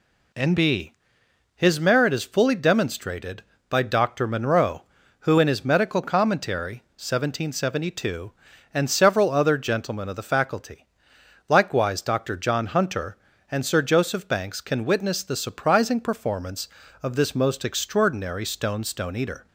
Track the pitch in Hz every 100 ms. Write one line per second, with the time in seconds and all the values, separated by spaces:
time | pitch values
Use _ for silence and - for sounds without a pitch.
0 | _ _ _ - 139 175 160 107 82 _
1 | _ _ _ _ _ _ 175 151 170 247
2 | 233 127 - 190 254 220 151 220 147 -
3 | - 87 90 95 _ _ _ 127 117 117
4 | 120 - 117 113 123 170 110 80 _ _
5 | _ _ - 160 151 123 127 165 214 190
6 | - 180 220 175 - 90 87 120 _ _
7 | - 127 147 - 160 - 131 151 170 -
8 | 113 85 98 _ - - _ 147 139 -
9 | 190 208 196 139 151 147 123 113 - 104
10 | 98 95 - 135 131 104 - 80 _ _
11 | _ _ _ _ _ 156 190 131 104 95
12 | - 113 - 92 - 117 113 175 190 95
13 | 85 - _ _ _ 139 - 165 135 160
14 | 175 196 - 104 95 - - 123 113 202
15 | 196 180 - 131 - - 156 190 233 240
16 | 233 214 117 98 90 98 - - - -
17 | 135 123 139 127 131 131 123 - - 208
18 | 214 113 95 90 107 - 110 104 110 -
19 | 90 101 127 - _